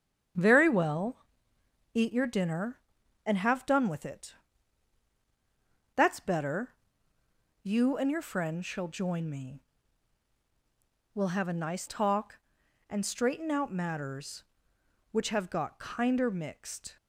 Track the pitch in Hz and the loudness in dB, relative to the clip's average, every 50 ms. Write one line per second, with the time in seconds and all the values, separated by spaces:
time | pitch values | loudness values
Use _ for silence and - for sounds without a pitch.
0 | _ _ _ _ _ _ _ 175 170 214 240 277 320 339 254 185 165 156 147 160 | _ _ _ _ _ _ _ 2 6 8 8 8 8 6 4 4 2 2 0 -2
1 | 190 240 - _ _ _ _ _ _ _ _ _ _ _ _ _ _ _ _ 226 | -4 -6 -6 _ _ _ _ _ _ _ _ _ _ _ _ _ _ _ _ 0
2 | 226 226 208 240 269 254 - 202 180 170 160 165 196 240 254 _ _ _ _ _ | 0 2 2 0 0 0 0 0 0 0 -2 -2 -4 -6 -8 _ _ _ _ _
3 | _ _ _ _ _ 214 208 185 185 233 254 254 - - 277 277 254 196 151 - | _ _ _ _ _ 0 0 2 4 2 2 0 2 4 4 4 4 2 -2 -4
4 | - 143 - - - - - - _ _ _ _ _ _ _ _ _ _ _ _ | -8 -12 -12 -12 -16 -20 -20 -20 _ _ _ _ _ _ _ _ _ _ _ _
5 | _ _ _ _ _ _ _ _ _ _ _ _ _ _ _ _ _ _ _ - | _ _ _ _ _ _ _ _ _ _ _ _ _ _ _ _ _ _ _ 4
6 | 294 359 - - _ - 180 160 147 139 147 185 247 - _ _ _ _ _ _ | 4 4 4 -2 _ -2 0 0 0 0 -2 -2 -4 -6 _ _ _ _ _ _
7 | _ _ _ _ _ _ _ _ _ _ _ _ _ 190 208 233 247 262 277 - | _ _ _ _ _ _ _ _ _ _ _ _ _ 0 2 4 4 4 2 2
8 | 262 277 294 330 311 - - 190 170 156 160 170 180 - - 208 180 165 160 - | 0 0 0 -2 -4 -4 -4 -2 -2 -2 -4 -4 -6 -6 -6 -6 -6 -6 -4 -4
9 | 190 180 175 170 165 160 143 139 135 131 143 139 _ _ _ _ _ _ _ _ | -2 -2 -2 -2 -4 -4 -6 -8 -10 -12 -14 -16 _ _ _ _ _ _ _ _
10 | _ _ _ _ _ _ _ _ _ _ _ _ _ _ _ _ _ _ _ _ | _ _ _ _ _ _ _ _ _ _ _ _ _ _ _ _ _ _ _ _
11 | _ _ _ 208 196 185 175 202 185 180 175 170 165 156 175 190 - - - - | _ _ _ -2 0 0 2 0 0 0 -2 -2 -2 -4 -4 -6 -8 -10 -2 0
12 | 214 202 202 208 220 - - _ _ _ _ _ _ _ _ _ _ _ 214 208 | 2 2 2 0 -2 -6 -20 _ _ _ _ _ _ _ _ _ _ _ -4 -4
13 | 196 - - - 240 247 302 320 320 320 294 285 285 - 190 180 175 170 160 147 | -4 -4 -2 0 0 0 0 -2 -4 -2 -2 -2 -2 -2 -2 -4 -2 -2 -4 -4
14 | 143 135 135 139 143 - - - _ _ _ _ _ _ _ _ _ _ _ _ | -6 -8 -8 -10 -12 -12 -14 -16 _ _ _ _ _ _ _ _ _ _ _ _
15 | _ _ - 220 - - 214 214 185 175 - 170 147 - - _ - - - - | _ _ -4 -2 -2 0 -2 -4 -4 -2 -4 -4 -4 -4 -8 _ -14 -12 -4 0
16 | 240 247 254 254 254 240 196 175 160 139 - _ - - - - - - - _ | 0 2 2 2 0 0 -2 -4 -6 -8 -10 _ -14 -14 -14 -14 -14 -18 -20 _
17 | _ | _